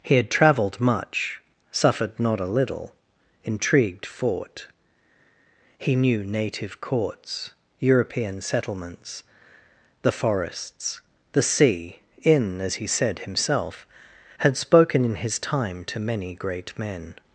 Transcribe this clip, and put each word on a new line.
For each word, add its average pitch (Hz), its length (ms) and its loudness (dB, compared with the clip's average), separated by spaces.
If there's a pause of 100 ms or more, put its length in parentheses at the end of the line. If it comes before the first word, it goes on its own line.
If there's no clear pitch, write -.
He 147 120 4
had 120 140 4
travelled 127 500 4
much, - 600 -2 (300)
suffered 113 480 0
not 113 200 2
a 95 60 -2
little, 92 500 -2 (480)
intrigued, 107 600 0
fought. - 640 -6 (1080)
He 135 180 0
knew 127 280 2
native 104 580 -6
Courts, - 720 -6 (260)
European 120 640 2
Settlements, 95 840 -6 (800)
the 123 80 4
forests, - 920 -4 (320)
the 139 100 4
sea, 90 580 0 (220)
in, 110 380 2
as 95 140 -4
he 104 120 -8
said 107 320 -2
himself, 98 680 -6 (520)
had 139 180 4
spoken 165 480 6
in 113 120 0
his 107 220 -4
time 95 460 -4
to - 160 -8
many 107 340 -4
great 90 440 -8
men. 92 380 -8 (200)